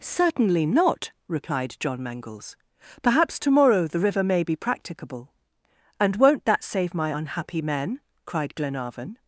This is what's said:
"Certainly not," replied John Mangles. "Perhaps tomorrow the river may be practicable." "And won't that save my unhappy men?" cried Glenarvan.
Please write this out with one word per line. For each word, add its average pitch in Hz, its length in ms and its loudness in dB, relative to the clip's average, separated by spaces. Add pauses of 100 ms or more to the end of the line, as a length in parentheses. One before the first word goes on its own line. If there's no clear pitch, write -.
"Certainly 214 600 2
not," 285 460 2 (160)
replied 139 520 -4
John 127 220 -4
Mangles. 120 560 -10 (460)
"Perhaps 254 340 2
tomorrow 269 500 4
the 170 120 -2
river 190 240 0
may 185 200 2
be 165 120 0
practicable." 139 760 -8 (680)
"And 196 160 2
won't 269 300 4
that - 180 0
save 180 320 -4
my 156 160 -2
unhappy 151 520 -4
men?" 151 380 -4 (260)
cried 147 300 -4
Glenarvan. 139 600 -6 (100)